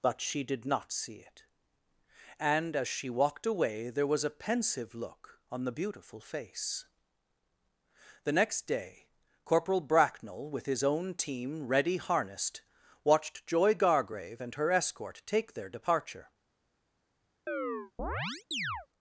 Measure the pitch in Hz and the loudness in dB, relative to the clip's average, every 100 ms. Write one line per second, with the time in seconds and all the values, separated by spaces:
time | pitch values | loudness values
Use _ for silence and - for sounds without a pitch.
0 | 127 - - 147 135 131 127 131 - - | 0 -2 -4 -4 -4 -4 -2 -4 -2 -10
1 | - 104 - - _ _ _ _ _ _ | -8 -14 -18 -20 _ _ _ _ _ _
2 | _ - - - 151 151 165 147 123 - | _ -20 -20 -2 2 2 2 -2 -2 -4
3 | 131 120 143 - 226 202 131 107 120 120 | -4 2 2 2 -2 2 2 0 -4 0
4 | 143 147 147 - - 240 220 - 113 117 | 2 2 0 -4 -2 0 0 -4 -6 -6
5 | 110 - - - _ 127 127 120 202 123 | -8 -10 -20 -20 _ -4 -4 -2 -6 -6
6 | - 110 - 151 107 - - - - _ | -14 -16 -8 -10 -8 -8 -6 -8 -10 _
7 | _ _ _ _ _ _ _ _ _ _ | _ _ _ _ _ _ _ _ _ _
8 | - - - 156 220 - - 131 92 - | -20 -6 0 2 2 -2 -2 -4 -4 -18
9 | _ _ _ _ - 165 165 190 143 160 | _ _ _ _ 2 2 4 -2 4 6
10 | 147 - 110 92 147 139 - 127 139 151 | 6 2 -12 -10 -6 -4 -2 2 2 2
11 | 185 180 - 127 127 160 127 131 147 185 | -2 -6 -6 -4 -4 -6 2 2 2 -2
12 | - 170 98 98 - - _ _ _ _ | 0 0 0 -6 -8 -8 _ _ _ _
13 | 147 151 - - - 165 202 196 185 151 | 4 4 4 -12 0 4 4 6 4 4
14 | 107 107 90 117 123 123 156 180 - - | 2 -8 -8 -10 -10 -2 2 2 0 -6
15 | 104 - - 214 220 - 98 107 - 165 | -12 -12 -2 -2 -2 -10 -10 -4 2 0
16 | - 92 - _ _ _ _ _ _ _ | 0 -16 -18 _ _ _ _ _ _ _
17 | _ _ _ _ - 554 494 440 392 - | _ _ _ _ -6 -4 -4 -6 -8 -8
18 | 508 480 - 294 480 1077 1077 906 640 _ | -6 -4 -6 -8 _ -6 -4 -6 -10 _